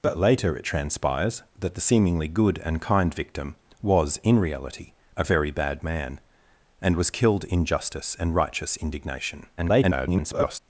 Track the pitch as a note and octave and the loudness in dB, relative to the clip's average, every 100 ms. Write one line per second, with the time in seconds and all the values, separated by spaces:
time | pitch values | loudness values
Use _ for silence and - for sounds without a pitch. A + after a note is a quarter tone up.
0 | - E2 G2 B2+ F#2 C#2 - D#2 D2 - | -2 2 4 4 2 -2 -4 -4 -4 -2
1 | C#2+ C2+ F#2 - - - F#2 F#2 - A#2 | -2 0 -2 -4 -16 -8 -8 -4 2 4
2 | F#2+ E2+ D#2 E2+ G#2+ E2+ D#2+ D#2+ - G2+ | 4 2 -2 2 2 2 -4 -4 2 2
3 | F2 - - - C#2 - _ _ G#2 F#2 | 2 -2 -8 -8 -10 -12 _ _ 2 4
4 | D2 - G#2+ A#2 E2+ C#2 C2+ - - _ | 4 0 4 4 2 -4 -10 -14 -18 _
5 | _ - F#2 E2 D2 D2 C#2+ C#2 E2 D#2+ | _ -6 2 2 2 -2 -4 -4 -4 -4
6 | C2 C#2 _ _ _ _ _ _ F#2 E2+ | -6 -10 _ _ _ _ _ _ 0 2
7 | F2+ - A#2 G2+ - F2+ D#2 D#2 - D2+ | 0 2 2 2 0 0 2 -2 -4 -10
8 | - - E2+ E2 D#2 - - - D#2+ D2 | -10 -4 0 0 0 -4 -8 -6 -6 -6
9 | C#2 C2+ - C#2+ - - E2+ A2+ F#2+ D2+ | -8 -8 -10 -12 -16 -6 2 4 4 2
10 | C2 F2+ D#2+ - - - | 0 -2 -2 -2 -2 -4